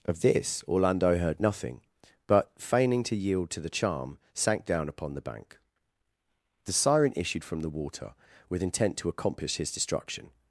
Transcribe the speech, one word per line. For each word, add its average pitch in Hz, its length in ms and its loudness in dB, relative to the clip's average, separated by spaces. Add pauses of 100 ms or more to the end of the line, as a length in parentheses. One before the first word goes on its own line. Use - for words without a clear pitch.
Of 85 160 -2
this - 460 2
Orlando 92 500 4
heard 82 220 0
nothing, 80 420 -2 (440)
but, - 320 4
feigning 123 460 2
to 117 120 -2
yield 95 360 0
to - 80 -8
the 82 100 -8
charm, 76 480 -4 (160)
sank - 320 0
down 80 240 0
upon 73 240 -8
the 69 80 -8
bank. - 380 -14 (1040)
The 95 80 -4
siren 147 420 4
issued 85 280 -4
from 80 180 -6
the 80 80 -4
water 73 440 -8 (360)
with 90 140 -2
intent 92 340 0
to - 120 -2
accomplish - 480 -4
his 76 140 -4
destruction. - 600 -6 (180)